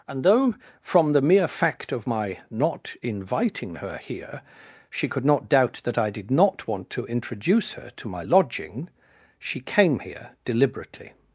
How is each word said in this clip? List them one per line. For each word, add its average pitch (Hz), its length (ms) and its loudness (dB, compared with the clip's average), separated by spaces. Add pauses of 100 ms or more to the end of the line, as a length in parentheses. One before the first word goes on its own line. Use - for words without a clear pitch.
And 135 160 -6
though, 233 320 4 (260)
from 156 320 4
the 143 80 6
mere 175 260 6
fact - 440 -2
of 123 180 -4
my 107 320 -2 (100)
not 135 540 -2
inviting 104 760 -4
her 85 200 -8
here, - 460 -10 (480)
she - 180 -4
could 127 160 -4
not 139 240 2
doubt 131 340 2
that 120 160 -2
I 107 120 0
did 104 200 -8
not 175 360 2
want 95 240 -4
to 117 160 -6
introduce 120 640 -2
her - 240 -14
to - 120 -10
my 87 140 -6
lodging, 120 680 -2 (480)
she - 220 -10
came 160 400 2
here - 320 -14 (120)
deliberately. 117 680 -2 (220)